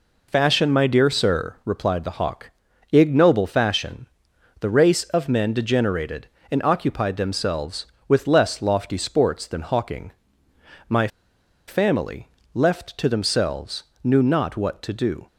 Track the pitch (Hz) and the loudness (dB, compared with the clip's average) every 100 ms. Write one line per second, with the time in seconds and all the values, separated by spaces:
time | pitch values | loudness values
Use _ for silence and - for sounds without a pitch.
0 | _ _ _ 139 147 - 151 139 139 123 | _ _ _ 2 2 2 2 4 4 4
1 | 139 - 107 82 - - - 98 101 90 | 4 2 0 0 -4 -10 -8 -2 -2 -2
2 | 85 - 85 - - _ _ _ _ 143 | -6 -6 -6 -6 -20 _ _ _ _ 4
3 | 156 139 175 113 95 131 110 98 - - | 6 6 4 4 0 0 0 -4 -8 -16
4 | - _ _ _ _ _ 107 120 175 170 | -20 _ _ _ _ _ 0 4 4 2
5 | - 170 143 120 107 113 113 123 113 87 | -2 -4 0 0 0 -2 0 0 0 -2
6 | 78 76 - _ _ 139 147 175 139 - | -6 -10 -14 _ _ -2 0 0 -2 -4
7 | 104 98 95 95 101 80 73 - - _ | -4 -2 -4 -4 -4 -4 -8 -12 -16 _
8 | _ 139 - 156 113 - 101 101 - 95 | _ 0 4 2 2 -2 0 0 -2 -8
9 | - 156 110 78 - 87 80 123 - 67 | -2 2 2 0 -10 -10 -4 -4 -4 -12
10 | 50 _ _ _ _ _ - - _ 117 | -12 _ _ _ _ _ -20 -20 _ -2
11 | 110 _ _ _ _ _ - - 208 131 | -2 _ _ _ _ _ -8 -2 0 0
12 | 58 - - _ _ 113 160 175 - - | -4 -12 -16 _ _ 0 0 0 -12 -6
13 | 143 113 101 123 85 69 - - _ _ | -2 -2 -2 -2 -2 -4 -10 -14 _ _
14 | 123 135 127 160 95 - 101 - - 104 | 0 2 2 0 -2 -4 -6 -6 -12 -4
15 | 120 78 - | -4 -4 -12